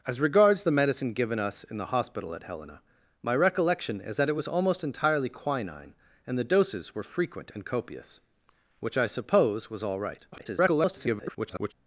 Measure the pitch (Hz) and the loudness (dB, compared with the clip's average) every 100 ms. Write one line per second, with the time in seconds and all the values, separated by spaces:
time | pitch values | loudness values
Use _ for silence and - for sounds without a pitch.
0 | - 120 151 175 208 202 170 143 143 147 | -6 -2 4 8 8 6 2 4 2 2
1 | 131 110 113 113 101 - - 107 95 127 | -2 -2 0 0 -2 -4 -10 -8 -2 -2
2 | - 107 82 82 - 82 76 73 _ _ | -2 -6 -8 -10 -8 -10 -10 -16 _ _
3 | _ _ 120 127 180 185 170 175 - 101 | _ _ -2 4 4 4 0 0 -2 -6
4 | 98 110 143 151 - 175 185 180 151 - | -6 0 0 0 -2 0 0 0 -4 0
5 | 156 151 127 - - 139 95 76 71 - | 2 2 -2 -4 -2 -2 -4 -10 -16 -20
6 | _ _ - 123 120 190 190 98 80 107 | _ _ -6 -4 4 4 4 -2 -8 -10
7 | - - 175 - - 107 95 123 - 64 | -6 -4 -4 -4 -12 -12 -4 -4 -4 -14
8 | - - _ _ _ _ _ _ 117 135 | -14 -20 _ _ _ _ _ _ -4 0
9 | 113 - - 202 131 104 - 107 104 98 | 0 -2 4 4 6 0 -6 -6 -4 -2
10 | 101 - - - - 117 185 151 160 - | -4 -8 -18 -16 -8 0 2 2 0 0
11 | 120 107 - - 113 - 104 _ | -2 -2 -6 -8 -8 -6 -8 _